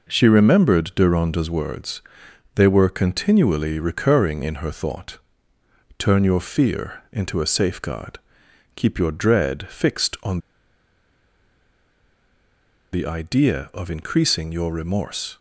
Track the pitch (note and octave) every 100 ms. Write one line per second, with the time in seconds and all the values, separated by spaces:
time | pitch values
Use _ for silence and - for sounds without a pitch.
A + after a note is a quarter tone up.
0 | _ - A#2 G#2+ G#2+ F#3+ D#3 F2 E2 -
1 | F2+ F2 E2 E2 D#2+ E2 D2 A1+ - -
2 | _ - - _ _ - G2 G2 F#2 -
3 | F#2 F2+ - G#3 B2 D2+ D#2 D#2 E2 -
4 | C3 D3 F2+ D2+ D2 D2 D#2+ - D2+ -
5 | - - _ _ _ _ _ _ _ -
6 | - G2 G2 F2+ - - B2+ - - -
7 | _ - F#2 F2+ D#2 - F#2+ - - A1+
8 | - - _ _ _ _ _ - A2+ -
9 | E2 D#2 G#2+ A2+ C#2 C#2+ - - D#3 -
10 | - - - F2+ _ _ _ _ _ _
11 | _ _ _ _ _ _ _ _ _ _
12 | _ _ _ _ _ _ _ _ _ F2+
13 | C#2+ E2 D#2+ B2+ C#3+ C#2+ - - F2 D#2+
14 | - E3 D#3+ - D#2+ E2+ E2+ E2 E2 G2+
15 | - - - -